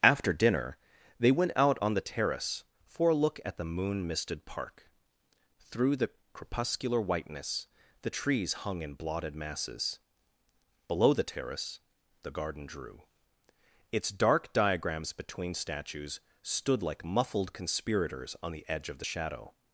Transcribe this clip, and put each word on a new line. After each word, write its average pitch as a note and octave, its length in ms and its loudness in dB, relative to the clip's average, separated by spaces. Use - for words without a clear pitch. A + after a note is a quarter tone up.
After A2+ 300 6
dinner D#2 440 4
they A#2+ 120 8
went E3+ 240 4
out C#3 260 6
on G#2+ 140 2
the F#2+ 60 2
terrace - 600 -2
for - 240 2
a D#3+ 60 6
look D3+ 300 2
at - 120 -6
the E2+ 80 -4
moon F#2 420 0
misted D#2+ 380 -4
park. - 440 -10
Through C3 380 0
the B2 140 0
crepuscular - 680 -2
whiteness E2+ 680 -4
the A2+ 80 -2
trees A#2 440 0
hung F#2 300 -4
in D2 100 -6
blotted D#2 420 -4
masses. D2+ 640 -6
Below G#2+ 280 6
the G2+ 80 0
terrace, - 580 -8
the D#2 100 -10
garden D2+ 360 -6
drew C2 360 -14
its A2 180 -2
dark A2 420 4
diagrams F2 600 0
between F2 420 -6
statues D2 640 -8
stood B2+ 400 0
like D#2 220 -4
muffled G2 480 -2
conspirators E2+ 920 -4
on E2 100 -4
the D#2 160 -10
edge D#2 200 -4
of D2 100 -10
the - 60 -10
shadow. D#2 520 -6